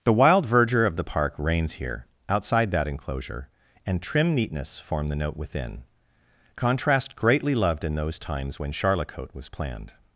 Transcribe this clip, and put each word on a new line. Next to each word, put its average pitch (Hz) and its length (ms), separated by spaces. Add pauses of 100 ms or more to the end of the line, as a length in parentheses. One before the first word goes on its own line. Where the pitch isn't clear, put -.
The 113 100
wild 147 340
verdure 117 400
of 90 80
the 85 80
park 76 340
reigns 80 380
here, 60 320 (220)
outside 107 420
that 78 180
enclosure, 67 640 (360)
and 90 160
trim 160 320
neatness 87 460
form 73 280
the 73 80
note 76 200
within; 58 480 (720)
contrast 131 600
greatly 139 380
loved 87 280
in 78 140
those 78 220
times 69 420
when 73 140
Charlecote 90 600
was 67 140
planned. 58 440 (240)